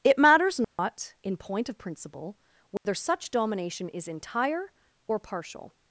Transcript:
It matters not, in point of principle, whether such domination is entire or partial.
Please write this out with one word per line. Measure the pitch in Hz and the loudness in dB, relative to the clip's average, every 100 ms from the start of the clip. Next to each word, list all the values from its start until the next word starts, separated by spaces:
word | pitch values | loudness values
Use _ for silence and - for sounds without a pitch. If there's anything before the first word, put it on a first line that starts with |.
It | 269 269 | 6 8
matters | 294 320 370 - | 8 8 6 0
not, | 226 - 185 - - - | -4 -2 -4 -4 -16 -8
in | 196 185 | -6 -6
point | - 196 240 | -4 -4 -4
of | 208 | -8
principle, | 185 156 151 143 160 208 _ _ _ | -10 -10 -14 -12 -14 -14 _ _ _
whether | 196 202 | -6 -4
such | 185 - 240 - | -4 -2 -4 -2
domination | 240 220 202 175 - 180 | -2 0 -2 -4 -6 -8
is | 180 170 | -8 -10
entire | 160 - 240 269 330 392 _ _ _ - | -12 -6 -2 0 -2 -6 _ _ _ -4
or | 214 | -4
partial. | - 180 - - - _ _ | -4 -10 -10 -14 -16 _ _